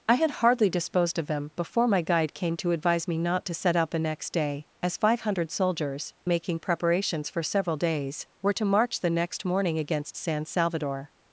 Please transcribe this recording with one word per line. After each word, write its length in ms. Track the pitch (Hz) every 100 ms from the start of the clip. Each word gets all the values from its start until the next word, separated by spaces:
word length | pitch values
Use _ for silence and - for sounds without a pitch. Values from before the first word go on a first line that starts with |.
| -
I 80 |
had 160 | 247 320
hardly 380 | - 233 240 208
disposed 480 | 175 - 185 170 -
of 100 | 151
them 240 | 151 147
before 320 | - 170 240 240
my 140 | 196
guide 320 | 160 170 160
came 240 | - 170 165
to 140 | 175
advise 360 | 165 175 170 175
me 100 | 160
not 280 | 170 180
to 80 | -
set 220 | 170 180
out 160 | 170 165
the 80 | 160
next 340 | 160 156 -
day, 340 | 170 147 143 - _
as 140 | 180 -
five 240 | 214 233
hundred 300 | 220 190 165
soldiers, 640 | - 185 175 147 139 - _ -
making 340 | 170 - 165
preparations 680 | - 170 170 175 202 156 147
for 140 | 180
several 340 | 160 202 185 156
days, 500 | 170 156 139 - - _
were 140 | 196
to 100 | 196
march 360 | 208 202 240 -
the 100 | 175
next 340 | 170 170 -
morning 340 | 180 185 190 160
against 380 | 147 151 151 -
San 280 | - 151
Salvador. 680 | 151 - 170 165 143 135 143 _ _